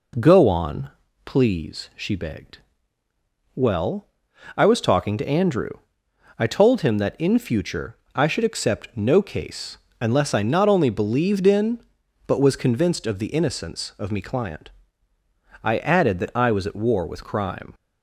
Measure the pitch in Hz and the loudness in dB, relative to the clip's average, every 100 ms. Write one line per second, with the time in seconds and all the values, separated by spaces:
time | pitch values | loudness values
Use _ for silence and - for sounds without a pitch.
0 | _ 123 135 190 123 85 80 - 139 _ | _ 2 6 8 6 4 -2 -6 -10 _
1 | _ _ - 143 123 85 78 - - - | _ _ -4 2 2 0 -6 -14 -18 -14
2 | - 98 82 78 71 - _ _ _ _ | -8 -6 -6 -12 -18 -20 _ _ _ _
3 | _ _ _ _ _ - 123 90 90 202 | _ _ _ _ _ -2 0 0 -2 -4
4 | _ _ _ _ - - 175 233 - 92 | _ _ _ _ -12 2 2 4 2 2
5 | - 104 123 151 185 117 60 - _ _ | 0 -4 -2 0 0 -2 -6 -10 _ _
6 | _ _ _ - 117 - 214 254 135 104 | _ _ _ -4 -4 4 4 4 0 0
7 | 101 - 170 233 - 107 90 82 69 - | -2 -2 0 0 0 -2 -2 -8 -10 -16
8 | _ - 151 - 220 - 127 101 - - | _ -2 0 0 -2 -2 -2 -2 -6 -4
9 | 104 180 - 95 80 - - - _ _ | 2 2 2 -8 -8 -12 -16 -16 _ _
10 | 113 135 147 110 104 170 208 196 135 98 | 0 0 0 0 0 2 4 4 2 0
11 | 104 123 180 202 185 202 220 233 _ _ | -2 0 0 2 4 2 0 -4 _ _
12 | _ _ - 131 139 - 135 120 175 - | _ _ -4 2 2 2 -2 2 0 0
13 | 113 101 104 151 156 - 82 - - - | -6 -6 -4 -2 -2 -4 -10 -10 -12 -10
14 | 101 104 - 131 104 76 - - _ _ | -6 -6 -4 -6 -6 -10 -16 -20 _ _
15 | _ _ _ _ _ - 107 113 - 175 | _ _ _ _ _ -6 -2 -2 0 2
16 | 135 87 - - 123 101 95 101 117 104 | 2 0 -4 0 0 0 -4 -4 -2 -2
17 | 80 - - 110 95 - - - _ _ | -4 -10 -6 -6 -4 -8 -16 -20 _ _